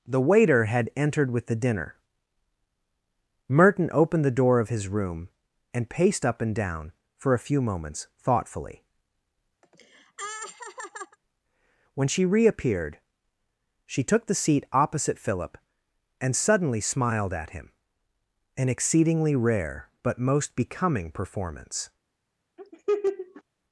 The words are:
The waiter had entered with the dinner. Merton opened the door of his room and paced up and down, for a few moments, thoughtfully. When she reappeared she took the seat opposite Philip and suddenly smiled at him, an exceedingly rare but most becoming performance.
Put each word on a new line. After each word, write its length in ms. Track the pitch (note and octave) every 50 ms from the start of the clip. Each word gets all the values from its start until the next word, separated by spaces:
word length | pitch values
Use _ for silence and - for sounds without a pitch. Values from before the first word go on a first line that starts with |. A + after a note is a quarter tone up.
| _
The 140 | - B2 C3
waiter 440 | C3 D3 G3 A3+ A#3 E3 C#3 A#2 A2
had 240 | G2+ A#2+ B2 A#2 A#2 _
entered 340 | C3 D3 D3+ C#3+ D#3 C#3+ B2+
with 160 | A#2+ A#2+ -
the 100 | - A#2+
dinner. 400 | A2 A#2+ B2+ A2+ F#2 D2 - - _ _ _ _ _ _ _ _ _ _ _ _ _ _ _ _ _ _ _ _ _ _ _ _ _ _ _ _ _ _
Merton 420 | - B2+ D3+ F3+ G3+ F#3+ - E3+ - -
opened 320 | C#3 D#3+ D#3 - E3 D3
the 60 | C#3
door 280 | A#2+ C3 B2+ B2+ B2 A#2+
of 100 | A2 -
his 180 | A#2 A2 G2
room 420 | F#2+ G2 G#2+ G2 F#2 E2+ E2 E2+ - _ _ _ _ _ _ _ _ -
and 180 | A#2+ A2+ -
paced 340 | - - F3 G3 F#3 - -
up 160 | B2 A#2 -
and 140 | A#2+ A2 G#2+
down, 360 | A2 G#2 F2+ E2 D#2+ D2+ D#2 _ _ _ _ _
for 180 | _ - C#3 B2+
a 100 | A#2 -
few 160 | - C#3+ C#3+
moments, 460 | B2+ A2+ G2 E2+ D#2 D2+ D2+ - - _ _
thoughtfully. 680 | _ _ C3+ B2 A2+ - - - E2+ C#2 G1+ - - _ _ _ _ _ _ _ _ _ _ _ _ _ _ _ _ _ _ _ _ _ _ _ _ _ _ _ - G4 G#4 G#4+ G#4+ A4 - - - A#4 A4 - - A4+ F4+ _ G#4+ F#4+ _ _ _ _ _ _ _ _ _ _ _ _ _ _ _ _ _ _
When 140 | C#3 C3+ C#3
she 160 | - F#3 F#3
reappeared 760 | F3+ G3 A3 A#3 G#3+ - - - C3 G2+ F2 E2 D2+ D2+ _ _ _ _ _ _ _ _ _ _ _ _ _ _ _ _ _ _
she 180 | _ - D3 C3
took 220 | - G#3 A#3 -
the 80 | - G3
seat 300 | - - - D3+ C3+ - _
opposite 480 | - C3 D3 - - C#3+ - - - -
Philip 380 | - - G2+ F2+ E2 D2+ - - _ _ _ _ _ _ _ _ _ _ _ _
and 160 | C3 C3 B2
suddenly 420 | - - - G#3+ G3+ F#3 C#3+ A#2 A2
smiled 540 | - - - C#3 B2 A#2+ A2+ G#2+ G2+ F#2
at 180 | F2+ E2 D#2 -
him, 220 | - D2+ - - _ _ _ _ _ _ _ _ _ _ _ _ _ _ _ _ _
an 120 | - C3 B2+
exceedingly 680 | A#2+ - - - - D#3+ D#3+ D#3+ E3 D#3+ D#3 D#3 D3
rare 540 | B2+ A2+ A#2 A2+ G2+ E2 C#2+ C2+ C2+ - _ _ _
but 140 | - B2 A#2
most 380 | - B2 B2+ C#3 D3 C#3 - _
becoming 560 | - A#2 _ - - F#3 F3+ D3 G#2 E2+ E2
performance. 800 | - - G2 - - G#2+ F#2 E2+ D2+ B1 A#1+ _ - - - - _ _ _ _ _ _ _ _ _ _ _ _ _ - G4+ _ - - _ - G#4 G#4 G4+ F#4+ - - F4+ - _ - _ _ _ _ _ _